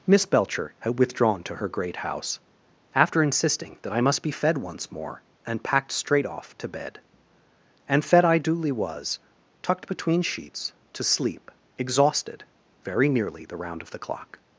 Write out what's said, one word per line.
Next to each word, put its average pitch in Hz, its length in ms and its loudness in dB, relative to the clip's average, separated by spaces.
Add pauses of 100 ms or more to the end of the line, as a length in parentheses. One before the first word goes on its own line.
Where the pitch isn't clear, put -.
Miss 190 180 6
Belcher 95 540 0
had 120 200 -2
withdrawn 113 440 2
to 87 120 -8
her 101 120 -4
great 90 300 -4
house, - 420 -6 (560)
after 160 260 4
insisting 147 640 0
that 98 100 -4
I 117 80 2
must 135 220 2
be 151 80 -2
fed 156 280 0
once 90 320 -8
more 78 320 -10 (240)
and 117 180 -4
packed - 280 0
straight - 340 0
off - 320 -12
to - 100 -8
bed; 78 320 -10 (880)
and 143 160 4
fed 175 200 8
I 165 140 4
duly 160 340 0
was, 82 480 -4 (420)
tucked - 260 -2
between 165 340 0
sheets, - 520 -8 (200)
to 127 100 -6
sleep, - 480 -2 (260)
exhausted, 131 680 0 (400)
very 117 260 2
nearly 87 360 0
the 85 120 -10
round 85 240 -8
of - 80 -16
the - 80 -12
clock. - 420 -10 (180)